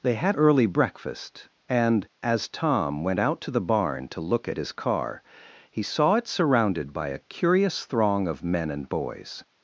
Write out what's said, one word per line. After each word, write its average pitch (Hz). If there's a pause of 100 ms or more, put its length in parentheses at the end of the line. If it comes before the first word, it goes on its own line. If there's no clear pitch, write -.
They 123
had 180
early 147
breakfast, - (200)
and, 117 (140)
as 117
Tom 82
went 92
out 131
to -
the 120
barn 85
to -
look 95
at -
his 76
car, 71 (480)
he 107
saw 160
it 233
surrounded 104
by 76
a 69
curious 185
throng 101
of 78
men 85
and 71
boys. - (180)